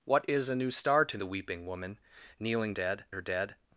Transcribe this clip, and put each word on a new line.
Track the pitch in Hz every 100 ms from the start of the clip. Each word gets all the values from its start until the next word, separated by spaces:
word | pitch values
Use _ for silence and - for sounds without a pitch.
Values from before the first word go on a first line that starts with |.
"What | - 143 -
is | 143 131
a |
new | 127 131
star | - 143 147
to | 151 104
the | 95
weeping | 98 95 87 87
woman, | 92 92 104 _ - - -
kneeling | 110 113 110
dead | 95 92 98 -
her | 95
dead. | 87 92 107 - _